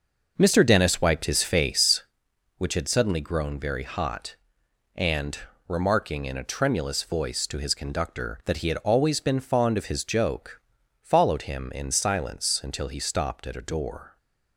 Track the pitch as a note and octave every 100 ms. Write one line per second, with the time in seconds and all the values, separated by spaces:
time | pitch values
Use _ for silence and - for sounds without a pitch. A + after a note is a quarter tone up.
0 | _ _ _ - G3 - B2+ G2 F2+ -
1 | E2+ D#2+ - D2 - F2+ C2+ - - -
2 | _ _ _ _ _ _ F#2 F2 D2 B2+
3 | A2 E2+ D2 E2 D2 C#2+ C#2+ C2 - -
4 | D2+ - - - _ _ _ _ _ -
5 | F2+ D2+ C#2+ - - _ - F2 F#2 G#2+
6 | - D2 C#2 C2 - - C#3 G#2 C#2 C#2+
7 | - E2 C2+ - - D2 C#2+ - C#2+ D2+
8 | E2 - A#1+ A1 - D#2 E2+ D#2 G#2 A#2+
9 | D#3 D3 D3 C3+ - B2+ A#2 G#2 - C#2+
10 | - A2 G2 B1+ - - _ _ _ _
11 | - D#3+ D#3 D2+ - C2+ B1+ C#2 C#2 -
12 | G2+ G2 B1 - - - C2+ - C#2 C#2+
13 | - F2+ C#2 - - B1 - D#2+ B1+ -
14 | - _ _ _ _